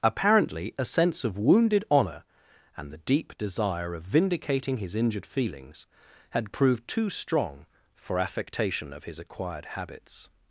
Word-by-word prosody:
Apparently, 115 - +3
a 130 - 0
sense 165 +3 +2
of 110 -6 -2
wounded 205 - +5
honour, 140 -3 +3 0.5
and 70 0 -10
the 80 +2 -15
deep 140 - 0
desire 95 -4 -2
of 80 -1 -9
vindicating 140 - +1
his 95 -3 -7
injured 110 -4 0
feelings, 85 - -5 0.5
had 110 -3 -2
proved 125 -4 +2
too 225 -2 +1
strong 80 - -2 0.3
for - - -4
affectation 70 -2 -3
of 75 - -14
his - - -10
acquired - - -8
habits. - - -11
115 Hz, 145 wpm, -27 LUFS, -, 0.5 s, wounded